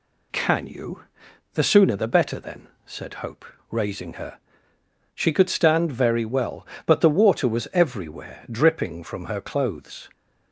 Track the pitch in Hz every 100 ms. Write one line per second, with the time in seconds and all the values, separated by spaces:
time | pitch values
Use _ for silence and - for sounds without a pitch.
0 | _ _ _ - - 127 69 - 69 -
1 | _ _ - _ _ - - 208 175 101
2 | 117 175 - 104 - - - _ - -
3 | - - 82 - - _ _ 117 104 98
4 | 90 - 73 - _ _ _ _ _ _
5 | _ - 170 151 185 - 160 165 170 120
6 | 123 117 110 131 101 78 - - - 156
7 | 165 151 214 - 123 117 - 139 127 117
8 | 80 78 - - - 110 160 - 92 82
9 | - 95 90 104 - 143 127 80 - -
10 | - _ _ _ _